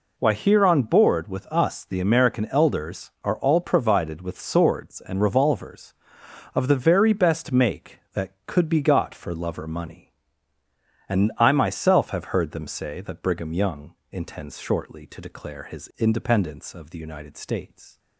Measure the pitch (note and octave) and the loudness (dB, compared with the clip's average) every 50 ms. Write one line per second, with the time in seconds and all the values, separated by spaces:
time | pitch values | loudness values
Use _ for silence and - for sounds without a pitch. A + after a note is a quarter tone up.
0 | _ _ _ _ C#3 A2+ G#2 - - G3 G#3 G#3 G3+ F#3 E3+ D3+ A#2 - G3 G#3 | _ _ _ _ 0 0 0 2 2 4 4 6 6 4 4 2 2 4 4 4
1 | A3 D#3 F#2 E2 D#2+ - F#2 F#2+ - - D#3 E3+ D3 F2+ - - - _ G2 F#2 | 4 4 2 0 -2 -4 -8 -8 -8 -4 -2 0 0 0 -2 -10 -10 _ -4 -2
2 | F2+ G2+ A#2 B2 B2+ B2 - - G#2+ - - C#3+ E3 C#3+ F#2+ D#2+ D2+ D#2+ F#2+ - | 2 2 4 4 4 2 0 -2 -6 -2 2 2 2 2 0 -2 -6 -6 -10 -12
3 | - - _ _ - G#2 - - A2+ C3+ D3+ F3 E3+ - - D#3+ A#2+ A2+ G#2 F#2+ | -16 -20 _ _ -4 -4 -4 0 2 2 2 2 0 0 0 0 2 4 2 2
4 | E2 D#2 D#2 D#2+ F2+ F#2 - - - - - E3+ F3+ B2+ D#2 - - _ - - | 2 -2 -6 -8 -8 -10 -10 -8 -12 0 2 4 4 4 2 0 -8 _ -20 -18
5 | - - F#2+ F#2+ G#2 G2+ G2 C3 C3+ D3+ B2+ F#2 - C2+ - - - - _ _ | -8 -6 0 2 2 4 4 2 2 2 0 -2 -6 -14 -16 -18 -20 -20 _ _
6 | _ _ - - - - - - - - _ C#3 B2+ B2+ C#3+ C3 B2+ D#3+ F3 F#3+ | _ _ -20 -20 -20 -20 -20 -20 -20 -4 _ -2 2 2 2 4 4 4 4 6
7 | G#3+ A3 G#3+ A3 F#3 E3+ D#3 - - - C3 B2+ B2+ G#2 D2 D2+ _ - - _ | 4 4 4 4 4 2 2 0 -4 0 2 4 4 4 0 -4 _ -20 -20 _
8 | _ _ _ G#2+ F#2+ - _ _ _ - - F3+ E3+ D3+ E3 D#3 C3+ D3+ C#3+ B2 | _ _ _ -4 -4 -4 _ _ _ 0 0 0 2 2 0 2 4 4 4 2
9 | E2 - - - - F2+ E2+ E2 E2+ E2+ E2+ F#2 D#2+ D#2+ D#2+ E2+ E2+ E2 E2 - | 2 -2 -10 -12 -8 -8 -6 -4 -4 -4 -4 -6 -8 -6 -6 -6 -6 -8 -12 -20
10 | _ _ _ _ _ _ _ _ _ _ _ _ _ _ _ _ _ _ _ _ | _ _ _ _ _ _ _ _ _ _ _ _ _ _ _ _ _ _ _ _
11 | _ _ G2+ F#2+ G2+ A2 A#2+ - A#2 B2+ D3 C#3+ A#2 G2 - - - F#3 F#3+ D#3 | _ _ 0 2 2 0 2 4 4 4 4 4 0 0 -2 0 2 4 4 4
12 | A2+ - - F2 - - - F#2+ E2+ D2+ - E2 D#2 - - - D#2+ D2+ D2 E2+ | 2 0 -6 -8 -6 -2 -2 -2 -2 -2 -4 -8 -8 -8 -10 -8 -8 -8 -8 -8
13 | F#2+ - D#2+ - - F#2 F2 E2+ E2 D#2 E2 F2+ G2+ F#2+ D#2 D2 D2+ E2+ _ _ | -10 -10 -12 -4 -2 -2 -2 -2 -4 -4 -2 -2 -2 -2 -2 -8 -14 -18 _ _
14 | _ _ - F#2 E2+ - - - D2+ C#2+ - - - - A2 E2+ - - D#2 D2+ | _ _ -8 -8 -8 -8 -10 -12 -12 -12 -14 -16 -4 -2 -2 -2 -2 -8 -16 -18
15 | D2+ - - - D#2+ - _ - - D#2+ D2 C#2+ C#2+ - - D2+ - - _ - | -16 -16 -16 -14 -14 -14 _ -12 -12 -10 -10 -10 -12 -12 -14 -14 -14 -16 _ 0
16 | A2+ G#2+ A2+ - - - A#2+ G#2+ F2+ D2+ D2 D2 - - - F2 D#2 E2 E2+ E2 | 0 2 2 0 0 0 0 2 0 -2 -6 -12 -16 -14 -14 -14 -14 -12 -12 -10
17 | D#2+ D#2 D2+ D2+ D2 D2 - - - - A#2+ F#2+ D2+ _ _ _ - - _ _ | -10 -10 -10 -12 -12 -14 -16 -18 -8 -6 -6 -6 -6 _ _ _ -20 -20 _ _
18 | _ _ _ | _ _ _